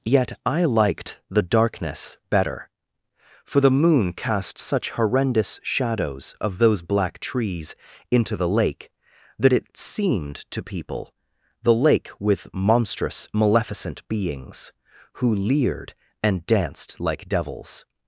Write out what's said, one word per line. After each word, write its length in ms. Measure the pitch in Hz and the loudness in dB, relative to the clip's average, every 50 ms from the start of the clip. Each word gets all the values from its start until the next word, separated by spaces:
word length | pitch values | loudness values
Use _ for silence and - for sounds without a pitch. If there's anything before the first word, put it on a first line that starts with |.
| _ | _
Yet 300 | 117 127 135 123 - - _ _ | 4 2 2 2 0 -6 _ _
I 200 | 120 135 165 180 | -2 0 2 2
liked 560 | 147 113 113 107 101 80 - - - - _ _ _ | 2 4 4 4 2 2 -2 -6 -8 -10 _ _ _
the 140 | 95 104 92 | 0 0 2
darkness 720 | 87 - 113 113 117 - - 87 76 71 - - - - _ _ _ | 2 2 2 2 2 0 -4 -6 -6 -4 -6 -8 -8 -12 _ _ _
better, 400 | 107 98 95 78 65 60 - _ _ _ _ _ _ _ _ _ _ _ _ _ - _ _ | 0 0 0 0 -4 -8 -12 _ _ _ _ _ _ _ _ _ _ _ _ _ -20 _ _
for 160 | - - 143 | 0 2 4
the 100 | 131 135 | 4 4
moon 420 | 131 135 156 170 160 131 101 90 87 | 4 4 4 4 4 4 2 0 -2
cast 440 | - - 123 107 98 92 - - | -4 -4 -2 -2 -2 -2 -4 -6
such 340 | - - - 143 127 - - | -6 -4 -2 -2 -2 -4 -4
horrendous 680 | - - 113 104 113 131 139 135 120 110 101 - - - | -2 -2 0 2 2 0 0 2 2 2 2 0 -2 -4
shadows 720 | - - - - 127 117 117 104 87 73 67 67 - - - _ | -4 -4 -2 -2 -2 -2 -2 -2 -2 -4 -4 -6 -6 -8 -6 _
of 160 | - 104 92 | -6 -6 0
those 240 | 90 117 113 110 92 | 2 4 4 4 2
black 380 | 85 - 101 101 95 85 - - | -2 -2 0 0 0 -2 -4 -8
trees 560 | - - - 127 117 101 87 85 78 76 - _ _ - - - _ _ | -10 -6 -4 -2 -2 -2 -4 -4 -6 -8 -10 _ _ -20 -20 -20 _ _
into 260 | 123 120 113 - 110 | 2 2 2 0 -2
the 140 | 82 90 87 | -2 0 2
lake 420 | 98 113 107 80 71 _ - _ _ _ _ _ _ _ _ _ _ | 2 2 2 0 -2 _ -18 _ _ _ _ _ _ _ _ _ _
that 160 | - 117 131 127 | 2 4 4 4
it 240 | 117 - _ _ | 4 0 _ _
seemed 720 | - - - - - 208 190 131 90 76 71 71 - - _ | 0 0 0 2 2 0 0 0 0 -2 -6 -10 -12 -12 _
to 120 | - 110 92 | -10 -10 -8
people 500 | - 95 87 78 - 69 58 50 _ _ _ _ _ _ _ _ _ _ _ - | -6 -8 -8 -6 -6 -8 -8 -8 _ _ _ _ _ _ _ _ _ _ _ 2
the 100 | 117 117 | 2 2
lake 360 | 113 131 151 123 92 _ - - _ | 4 4 4 2 2 _ -8 -12 _
with 280 | 101 104 101 - - - - | 0 0 0 0 -2 -10 -4
monstrous, 760 | 92 95 104 113 120 113 - - - 87 76 - - - - - | 0 2 4 4 4 2 0 -2 -2 -2 -2 -2 -4 -4 -2 0
maleficent 760 | 107 107 104 107 117 110 - 98 - - 85 73 - _ | 2 2 4 4 2 0 0 -4 -4 -4 -4 -6 -10 _
beings, 680 | _ 110 107 98 85 71 67 65 - - - - - _ _ _ _ _ - - _ _ | _ -4 -4 -2 -4 -4 -6 -10 -10 -8 -8 -8 -10 _ _ _ _ _ -20 -20 _ _
who 200 | - 127 120 110 | -2 0 0 0
leered 600 | 98 98 110 135 151 127 95 73 71 - - - _ _ _ _ _ - | 0 0 0 0 2 2 0 -2 -4 -10 -14 -18 _ _ _ _ _ 0
and 220 | 107 98 90 - | 0 0 0 2
danced 520 | - 113 104 90 73 - - - - - - | 2 2 2 2 0 -4 -6 -6 -6 -6 -4
like 300 | 87 85 78 80 - | -2 -4 -2 -4 -4
devils. 580 | 92 101 90 80 73 67 50 - - - - - _ _ _ _ | -2 -2 -2 -2 -4 -8 -10 -10 -8 -10 -10 -10 _ _ _ _